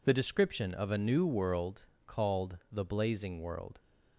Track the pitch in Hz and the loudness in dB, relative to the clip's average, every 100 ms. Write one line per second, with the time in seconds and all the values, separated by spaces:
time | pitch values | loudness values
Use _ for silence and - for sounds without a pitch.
0 | - 131 123 - 196 - 98 90 98 104 | 4 4 2 2 2 0 -4 -2 0 0
1 | 104 139 180 113 92 87 90 101 - _ | 2 2 2 2 2 0 -2 -8 -20 _
2 | - - 104 95 92 92 _ 104 92 104 | -10 -2 0 0 -2 -8 _ -6 -2 0
3 | 110 107 98 87 82 85 - - _ _ | 0 0 -4 -6 -6 -6 -10 -16 _ _
4 | _ | _